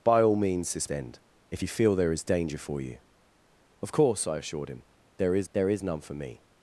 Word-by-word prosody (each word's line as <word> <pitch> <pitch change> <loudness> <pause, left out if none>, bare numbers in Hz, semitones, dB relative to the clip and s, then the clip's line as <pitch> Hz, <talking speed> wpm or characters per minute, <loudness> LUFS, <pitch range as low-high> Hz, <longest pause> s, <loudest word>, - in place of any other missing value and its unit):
"By 115 -1 +7
all 110 -2 +6
means 95 -4 0
this - - -3
end, 70 -4 -7 0.3
if - - -6
you 95 - -2
feel 105 +1 +4
there 85 -3 +2
is 80 0 -2
danger 80 -4 -1
for 75 -2 -7
you. 65 -2 -9 0.8
Of - - -7
course," - - +4
I - - -2
assured 70 -1 -7
him, - - -13 0.3
"there 90 0 +2
is 100 -3 0
there 95 -2 +2
is 105 -2 0
none 85 -5 -3
for 70 - -12
me. 75 - -11
90 Hz, 225 wpm, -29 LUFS, 75-100 Hz, 0.8 s, By